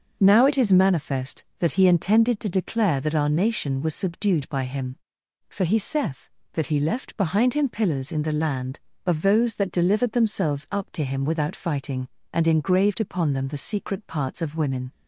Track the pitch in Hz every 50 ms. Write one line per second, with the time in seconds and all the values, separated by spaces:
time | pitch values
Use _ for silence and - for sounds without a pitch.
0 | _ _ _ _ 190 196 202 226 254 285 285 277 247 196 190 180 190 196 185 156
1 | - - 139 131 131 - - - - _ _ _ 175 - - 190 185 185 175 170
2 | - 185 214 226 220 247 233 - - 196 170 190 - - - 233 220 180 147 135
3 | 139 156 151 156 147 147 147 160 196 233 220 - - 151 135 135 139 160 165 -
4 | - 175 170 _ - 208 185 151 135 _ - 135 131 131 131 139 127 127 131 _
5 | _ _ _ _ _ _ _ _ _ _ - - 185 156 208 214 - - - 302
6 | 262 170 135 - - _ _ - - _ _ - 151 - 151 147 147 156 208 262
7 | - - - - 190 156 180 202 240 254 - 294 294 254 - - 226 185 147 135
8 | 131 - 165 151 147 156 151 151 160 151 135 127 127 127 131 - _ - - -
9 | _ 185 165 156 175 196 202 220 240 233 - - 196 185 - 180 170 180 202 208
10 | 247 233 - 247 233 208 - - 185 151 143 143 - _ - 202 190 - - -
11 | 147 127 135 135 135 147 165 165 147 156 - - - 170 147 139 - - 135 127
12 | 127 - - - - - - 170 165 165 160 156 147 - 185 185 196 208 202 -
13 | 220 - - 180 165 147 139 135 131 135 147 143 - - 214 202 _ - 202 202
14 | _ - - 156 139 147 - - 170 147 151 160 156 135 135 127 127 127 _ _
15 | _